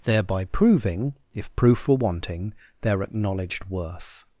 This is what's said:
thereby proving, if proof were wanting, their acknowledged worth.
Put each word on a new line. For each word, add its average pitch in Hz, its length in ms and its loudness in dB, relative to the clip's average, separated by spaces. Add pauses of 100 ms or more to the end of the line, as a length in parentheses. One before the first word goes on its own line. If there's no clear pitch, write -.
thereby 95 420 0
proving, 135 680 2 (180)
if - 220 -10
proof 120 320 4
were 139 80 6
wanting, 92 580 -4 (280)
their 101 200 0
acknowledged 98 640 -4
worth. 87 600 -10 (160)